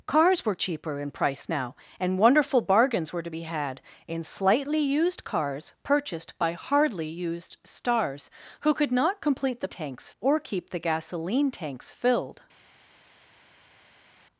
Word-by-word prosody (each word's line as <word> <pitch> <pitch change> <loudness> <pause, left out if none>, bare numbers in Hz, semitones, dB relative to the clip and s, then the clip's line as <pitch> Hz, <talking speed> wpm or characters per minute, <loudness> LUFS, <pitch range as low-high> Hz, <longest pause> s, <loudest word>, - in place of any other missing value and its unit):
Cars 325 0 +5
were 210 - +2
cheaper 155 -4 -3
in 145 0 -5
price 140 0 -1
now, 130 -7 -3 0.2
and 185 +1 0
wonderful 255 +4 +6
bargains 210 - +3
were 175 -1 -3
to 170 - -8
be 165 0 -7
had 150 -5 -4 0.3
in 165 0 -4
slightly 265 - +2
used 305 +5 +1
cars 145 0 -3
purchased 280 - -1
by 165 0 +1
hardly 230 - +1
used 170 0 -6
stars 220 - -1 0.3
who 300 0 +4
could 290 -4 0
not 335 +11 +2
complete 270 -5 0
the 190 - -3
tanks 150 -9 -8
or 280 +7 +3
keep 195 -11 -6
the 175 - -3
gasoline 170 - 0
tanks 150 - -8
filled. 245 0 0
185 Hz, 140 wpm, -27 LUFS, -, 0.3 s, wonderful